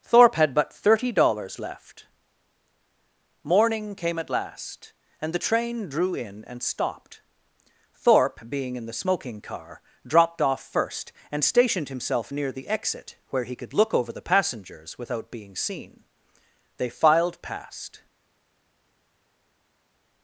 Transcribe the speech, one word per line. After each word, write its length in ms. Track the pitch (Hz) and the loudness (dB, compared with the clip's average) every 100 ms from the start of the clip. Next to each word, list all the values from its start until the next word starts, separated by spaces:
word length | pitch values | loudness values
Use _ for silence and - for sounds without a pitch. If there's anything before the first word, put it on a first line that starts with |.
Thorpe 320 | - 233 240 | 6 8 8
had 180 | 160 156 | 6 2
but 200 | 131 - | 2 -2
thirty 380 | - 202 220 247 | 0 2 2 2
dollars 480 | 185 135 104 95 - | 4 4 2 -6 -8
left. 480 | 101 76 - - - _ _ _ _ _ _ _ _ _ _ _ _ _ | -8 -10 -16 -20 -20 _ _ _ _ _ _ _ _ _ _ _ _ _
Morning 520 | 143 185 226 220 214 | 2 4 4 0 -8
came 240 | 202 170 165 | -4 -4 -4
at 100 | 156 | -4
last, 640 | 123 90 - - - - _ _ _ | -4 -4 -12 -16 -16 -20 _ _ _
and 120 | 160 | -4
the 60 | 180 | -4
train 500 | - 226 233 240 185 | 0 -2 -2 -6 -6
drew 260 | 139 185 | -2 -2
in 280 | 160 110 101 | -2 -8 -10
and 160 | - 123 | -14 -8
stopped. 600 | - - 160 - _ - _ _ _ _ _ _ _ | -8 -4 -4 -6 _ -20 _ _ _ _ _ _ _
Thorpe, 560 | _ - 190 131 - 117 | _ 6 6 4 -2 -6
being 260 | 139 127 | -4 -4
in 120 | 123 113 | -6 -8
the 60 | |
smoking 480 | - 185 185 131 107 | -6 -2 -2 -4 -12
car, 400 | - 98 82 82 _ _ | -10 -10 -10 -18 _ _
dropped 360 | 127 156 165 - | 4 4 4 2
off 220 | 143 131 | 0 0
first 480 | - 143 92 - - - - | -2 -2 -2 -6 -12 -18 -8
and 120 | 147 | -2
stationed 460 | 143 240 254 185 143 | 2 4 4 0 -4
himself 440 | 131 - 127 - | -8 -2 -4 -2
near 200 | 143 139 | -4 -4
the 180 | 127 - | -6 -6
exit 480 | 214 - - - - _ | -4 -4 -8 -12 -20 _
where 140 | 135 | -4
he 120 | 117 | -4
could 180 | 127 113 | -8 -4
look 200 | 139 214 | 2 4
over 200 | 147 117 | 2 0
the 80 | 107 | -8
passengers 760 | - 190 - 113 95 80 80 - | 2 2 2 -8 -12 -16 -16 -12
without 340 | 120 120 110 | -6 -6 -6
being 240 | 117 98 | -12 -10
seen. 500 | 95 - 180 98 - _ _ _ _ _ _ _ _ | -8 -8 -8 -12 -20 _ _ _ _ _ _ _ _
They 120 | 123 | -6
filed 520 | - 156 160 175 - | 2 4 6 2 -4
past. 600 | - 95 - - - - _ _ _ _ _ _ _ _ _ _ _ _ _ _ _ _ _ _ _ _ _ _ | -10 -10 -10 -16 -16 -18 _ _ _ _ _ _ _ _ _ _ _ _ _ _ _ _ _ _ _ _ _ _